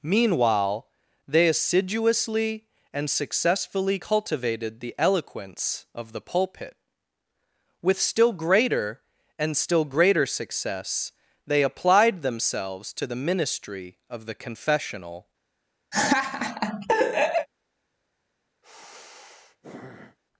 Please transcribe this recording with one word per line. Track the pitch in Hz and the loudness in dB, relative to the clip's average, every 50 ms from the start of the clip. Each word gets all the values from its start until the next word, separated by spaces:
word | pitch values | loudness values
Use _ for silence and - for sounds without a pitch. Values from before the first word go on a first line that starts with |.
Meanwhile | - 151 190 226 240 226 180 127 120 117 110 104 101 98 101 113 - _ _ _ _ _ _ _ _ | 0 2 2 4 4 4 4 4 4 4 4 2 2 0 -2 -4 -8 _ _ _ _ _ _ _ _
they | - 139 165 170 | 2 4 4 6
assiduously | 165 156 - - - - 185 185 185 202 226 220 226 233 - - 226 220 220 226 220 220 214 _ _ _ _ _ _ | 6 4 2 0 2 2 0 0 0 -4 0 2 2 2 2 -2 -2 0 0 0 -2 -4 -6 _ _ _ _ _ _
and | - 147 151 143 | -6 -4 -4 -2
successfully | - - 147 - - - - 170 185 202 - - - 190 190 190 196 | -2 -4 -4 -4 -4 0 2 2 2 2 -2 -4 -4 -2 0 0 -2
cultivated | 180 - - 214 214 214 - 160 131 120 120 113 110 113 110 110 117 | -2 -2 0 0 0 0 -2 -4 -2 0 -2 -2 -2 -4 -6 -6 -8
the | - 120 - | -10 -10 -2
eloquence | - 151 185 196 175 - - - 110 98 98 - - - - - - - _ _ | 0 2 2 2 0 -2 -6 -12 -12 -12 -12 -10 -8 -6 -6 -6 -8 -12 _ _
of | - 113 113 | -12 -12 -8
the | 110 110 | -8 -10
pulpit. | _ - - 180 190 - - - 107 - _ _ _ _ _ _ _ _ _ _ _ _ _ _ _ _ _ _ _ _ _ _ | _ -2 0 0 0 0 -4 -14 -14 -14 _ _ _ _ _ _ _ _ _ _ _ _ _ _ _ _ _ _ _ _ _ _
With | - 180 185 - | 2 2 2 2
still | - - - 226 226 240 | 0 -2 4 4 4 4
greater | 208 160 160 165 185 208 254 240 151 120 107 104 117 _ _ _ _ _ _ _ _ | 4 -2 2 4 4 4 4 2 0 0 -2 -4 -8 _ _ _ _ _ _ _ _
and | - 151 156 151 | -4 -4 -2 -2
still | - - - 175 165 156 | -4 0 2 2 2 2
greater | 143 131 151 175 190 196 170 139 | 2 2 4 4 6 6 4 2
success | - - - 113 - - - - 113 98 95 98 - - - - - _ _ _ _ _ _ _ | 0 -2 -8 -8 -8 -8 -6 -6 -4 -6 -6 -6 -8 -8 -8 -8 -10 _ _ _ _ _ _ _
they | - 147 147 | 0 2 2
applied | 139 131 - - - 180 180 202 226 233 202 175 | 2 2 0 0 4 6 6 8 6 4 2 0
themselves | 135 131 117 113 - - - 107 95 98 95 95 107 - - | -4 -4 -2 -2 -4 -2 -2 -4 -4 -4 -6 -8 -10 -12 -6
to | - 139 | -6 -4
the | 120 120 | -4 -4
ministry | 123 135 160 190 185 151 131 - - - - 101 95 92 90 92 _ _ _ | -4 -2 -2 0 0 0 -2 -4 -8 -8 -8 -8 -8 -8 -10 -14 _ _ _
of | 123 113 110 | -14 -12 -10
the | 107 110 | -10 -12
confessional. | _ - 123 113 - - - 151 147 - - - 98 90 87 87 87 _ _ _ _ _ _ _ _ _ _ _ _ _ _ - 208 - - 285 269 269 - - 247 233 - - - 220 - - - - - 440 440 523 - - - 587 - - - - _ _ _ _ _ _ _ _ _ _ _ _ _ _ _ _ _ _ _ _ _ _ _ _ - - - - - - - - - - - - - - - - _ _ _ _ 156 - - - 131 123 - - - _ _ _ _ _ | _ -10 -10 -10 -4 0 0 0 0 0 -8 -10 -12 -12 -12 -12 -14 _ _ _ _ _ _ _ _ _ _ _ _ _ _ -2 -2 2 2 0 0 0 -4 -6 -6 -8 -8 -6 -6 -6 -6 -6 -8 -2 0 2 2 2 0 2 0 0 2 0 -2 -4 _ _ _ _ _ _ _ _ _ _ _ _ _ _ _ _ _ _ _ _ _ _ _ _ -20 -20 -20 -20 -20 -20 -20 -20 -20 -20 -20 -20 -20 -20 -20 -20 _ _ _ _ -18 -16 -16 -16 -18 -18 -20 -20 -20 _ _ _ _ _